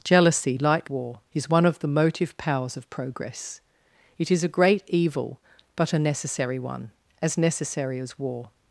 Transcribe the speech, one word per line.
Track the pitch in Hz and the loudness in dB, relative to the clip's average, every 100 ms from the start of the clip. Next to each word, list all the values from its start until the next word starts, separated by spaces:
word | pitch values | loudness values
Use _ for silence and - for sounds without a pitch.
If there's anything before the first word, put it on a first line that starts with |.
Jealousy, | - 180 170 - 135 127 | 6 6 6 4 -2 0
like | 147 160 - | 2 2 -2
war, | 135 120 117 _ | -8 -6 -12 _
is | 151 143 | -8 2
one | 165 | 4
of | 170 156 | 4 2
the | 147 | -2
motive | 147 160 - 170 - | 2 2 2 -6 -4
powers | - 135 127 135 | -2 -2 -4 -10
of | - | -12
progress. | - 131 123 - - - - _ _ _ _ _ - | -10 -8 -8 -10 -10 -14 -16 _ _ _ _ _ -8
It | 165 | 0
is | 180 | 0
a | 170 | 0
great | 175 180 202 - | 4 4 4 0
evil | 175 170 143 123 131 _ _ _ | 0 0 -2 -6 -10 _ _ _
but | - 160 | -4 0
a | 160 | 2
necessary | 151 143 - - 127 131 | 0 -2 -6 -4 -4 -4
one | 127 123 117 _ _ _ | -6 -10 -12 _ _ _
as | 160 165 | -2 2
necessary | 165 - 147 - 135 127 | 0 0 -6 -4 -4 -6
as | 127 - | -8 -8
war. | 135 120 113 _ _ | -8 -8 -12 _ _